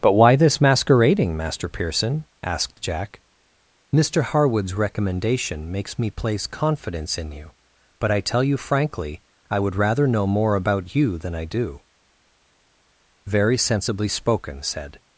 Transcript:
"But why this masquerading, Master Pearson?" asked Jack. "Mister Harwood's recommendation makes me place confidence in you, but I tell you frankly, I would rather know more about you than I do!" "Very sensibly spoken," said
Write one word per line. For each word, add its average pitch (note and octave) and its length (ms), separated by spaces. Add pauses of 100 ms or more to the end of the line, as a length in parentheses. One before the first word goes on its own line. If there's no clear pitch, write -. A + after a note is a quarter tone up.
"But G2+ 120
why A2+ 220
this D3+ 240
masquerading, B2+ 760
Master D#2+ 320
Pearson?" A2+ 560 (160)
asked - 400
Jack. F2 400 (680)
"Mister D3+ 320
Harwood's A2+ 500
recommendation G2 960
makes G2 300
me A2+ 100
place G#2+ 380
confidence F2 720
in D#2 140
you, D2 180 (480)
but G#2+ 120
I G#2 100
tell B2 240
you C#3 120
frankly, C3 640 (300)
I G#2 80
would G2 160
rather A2 320
know A2 180
more G#2 300
about G2 400
you A#2+ 240
than E2+ 160
I E2 100
do!" F2+ 360 (1400)
"Very G#2 320
sensibly G#2 500
spoken," F#2+ 560
said - 380 (160)